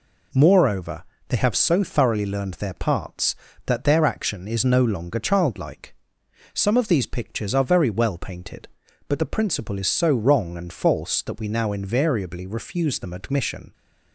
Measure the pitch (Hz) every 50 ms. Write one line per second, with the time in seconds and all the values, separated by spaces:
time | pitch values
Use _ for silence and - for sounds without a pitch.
0 | _ _ _ _ _ _ - 127 143 170 196 190 151 117 101 95 87 85 78 78
1 | - - _ _ _ _ 127 110 - 123 - - - - 165 196 196 - - -
2 | 135 120 113 104 104 98 98 101 101 95 92 - 104 98 90 _ - 156 143 107
3 | 78 - _ - - - - - - - - - - - 123 - - - 151 165
4 | 160 131 - - - - - 90 90 104 113 113 120 127 123 127 127 117 101 85
5 | 85 87 - 113 - - 202 196 175 107 - - 80 73 69 _ - - - _
6 | _ _ _ _ _ _ _ _ - - _ - - 214 220 247 233 - 180 139
7 | 113 - - 127 - - - - 110 95 104 135 135 127 180 180 156 117 95 101
8 | 117 110 90 85 - - 90 90 90 - - - - - - _ _ _ _ _
9 | _ _ 143 135 147 139 - - 220 190 - - 113 - 101 98 95 - - -
10 | 170 165 139 117 104 127 143 123 92 85 87 85 87 90 - - - 170 123 82
11 | 80 - - - - - 104 - 107 104 107 117 113 107 104 98 98 95 113 127
12 | 151 165 135 107 92 82 87 87 92 95 104 113 - - - 175 165 151 - -
13 | - 90 87 92 - - 135 143 - - - - - - _ _ _ _ _ _
14 | _ _